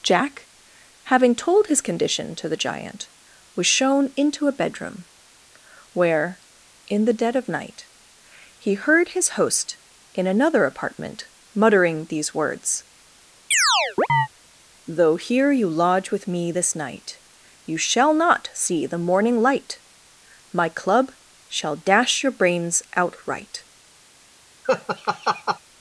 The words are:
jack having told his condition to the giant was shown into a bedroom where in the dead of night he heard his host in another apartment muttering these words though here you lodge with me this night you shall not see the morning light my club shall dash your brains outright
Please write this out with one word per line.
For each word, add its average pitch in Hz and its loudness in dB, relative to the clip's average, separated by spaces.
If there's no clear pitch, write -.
jack 226 -2
having 247 4
told 381 2
his 302 0
condition - -4
to 165 -8
the 160 -2
giant - -8
was - 0
shown 269 2
into 285 0
a 277 0
bedroom - -6
where 170 0
in 208 0
the 240 2
dead 233 -2
of 254 -2
night - -10
he 202 -2
heard 311 2
his 359 -2
host - -2
in 185 -2
another 226 2
apartment - -10
muttering 185 4
these 151 -6
words 139 -4
though 165 4
here 262 0
you 226 2
lodge 180 2
with 202 -6
me 175 -4
this 175 -2
night - -12
you 160 -6
shall - 2
not - 0
see - -2
the 170 -6
morning 196 2
light 254 0
my 170 0
club 233 0
shall 151 -6
dash 196 2
your 269 0
brains 175 0
outright - -6